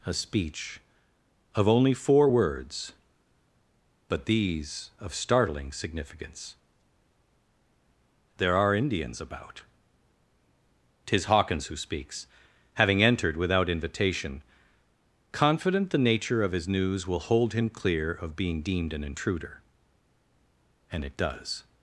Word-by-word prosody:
A - - -5
speech 75 -2 -4 0.7
of 105 -2 +2
only 125 +4 +6
four 140 +3 +5
words, 115 - 0 1.1
but - - -4
these 90 -9 -1
of - - -11
startling 70 -2 +1
significance: 80 -1 -10 1.8
"There 90 -1 +2
are 100 +1 +4
Indians 80 - -3
about!" - - -14 1.4
'Tis - - +1
Hawkins - - +3
who - - -10
speaks, - - -8 0.5
having 100 -2 +5
entered 115 -9 +4
without 90 +1 +2
invitation, 85 -3 -2 0.9
confident 180 +7 +2
the 145 -8 +2
nature 115 0 +2
of 95 -2 -1
his 90 0 -4
news 95 -1 -1
will 90 -2 -4
hold 115 -1 +3
him 115 0 0
clear 85 -6 -2
of 80 -2 -11
being 85 -5 -3
deemed 85 -2 -3
an 75 -1 -6
intruder. 70 -1 -6 1.3
And 80 -4 -5
it 70 -1 -12
does. - - -5
95 Hz, 115 wpm, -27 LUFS, 80-115 Hz, 1.8 s, only